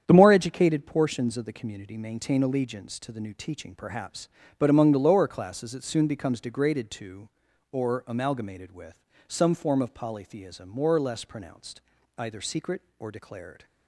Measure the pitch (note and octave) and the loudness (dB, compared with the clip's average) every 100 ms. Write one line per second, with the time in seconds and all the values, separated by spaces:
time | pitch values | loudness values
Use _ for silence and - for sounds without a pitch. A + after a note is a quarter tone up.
0 | - F3 G3+ G3+ F3 - F3 D3+ - E3 | 10 10 12 8 2 2 2 2 -2 0
1 | D#3 - A#2+ A#2 A2+ - A2+ G2+ G2+ A2 | 0 0 -2 -2 -10 -10 -10 -10 -12 -12
2 | A2 A2+ - C3+ C3 C#3 B2+ G#2 G2 - | -10 -10 0 2 2 0 -4 -8 -14 -16
3 | - A2 G#2+ G2+ - D3 - F2+ G#2 A2+ | -14 -10 -10 -10 -10 -10 -12 -14 -10 -10
4 | F#2+ - - _ - _ D3 D3 D3+ C#3 | -10 -16 -20 _ -20 _ 4 6 6 6
5 | D3 G3 D3+ - F#2+ - A#2 B2+ - D#3+ | 4 4 2 -4 -10 -10 -12 -12 -4 -2
6 | D3+ C#3+ C#3 A#2+ B2 A#2 C#3+ D3 G#2+ - | 0 -2 -4 -4 -6 -2 -2 -2 -8 -14
7 | G2+ F#2+ G#2 _ _ _ _ C3+ B2 B2+ | -16 -18 -20 _ _ _ _ -4 -2 -4
8 | - A#2 C3 B2+ G2+ F#2 F#2 F2+ E2 - | -4 -4 -2 -4 -8 -12 -16 -16 -18 -20
9 | _ _ _ - E3+ E3+ D#3 C3+ A#2+ - | _ _ _ 0 2 2 0 0 -2 -6
10 | A#2 A2 F#2+ G#2+ F#2+ F2 F#2 A#2 D#3 E3 | -10 -10 -12 -16 -16 -18 -12 -4 0 0
11 | C3 A2+ - A#2 F2 - - - _ _ | 0 -8 -12 -14 -16 -18 -20 -20 _ _
12 | _ - A#2 G#2 - D#3+ - F#3 _ _ | _ -10 -10 -8 -8 -8 -6 -8 _ _
13 | A2 G#2 - G2+ E2+ - - _ | -12 -12 -16 -16 -16 -20 -20 _